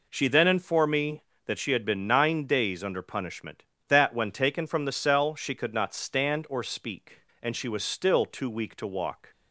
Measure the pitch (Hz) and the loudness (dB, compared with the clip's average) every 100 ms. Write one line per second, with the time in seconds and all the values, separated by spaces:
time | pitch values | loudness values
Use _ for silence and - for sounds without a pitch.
0 | _ - 139 143 180 185 - 165 151 151 | _ -2 4 6 6 4 2 2 4 2
1 | 151 151 _ _ - 107 - 123 107 98 | 0 -6 _ _ -6 -4 0 0 0 -2
2 | 101 127 151 160 135 135 107 87 98 92 | 2 4 4 0 0 0 0 -2 -6 -6
3 | - 107 90 - 80 - _ _ _ 143 | -6 -6 -6 -10 -14 -16 _ _ _ 4
4 | 143 117 107 - 135 170 160 160 143 - | 4 0 -4 0 -2 0 -4 -2 -2 -2
5 | 151 143 147 151 - 127 117 110 98 - | 2 2 2 -4 -8 -6 -4 -2 -4 -6
6 | - 135 143 151 156 135 113 - 117 95 | -4 -2 0 -2 -4 -6 -6 -8 -8 -10
7 | - - _ _ 120 113 123 107 - - | -16 -20 _ _ -6 -4 -4 -4 -4 -2
8 | 185 160 107 - 131 113 110 - 107 95 | 2 4 2 -2 -4 -4 -6 -6 -6 -4
9 | 80 - - _ _ | -4 -6 -20 _ _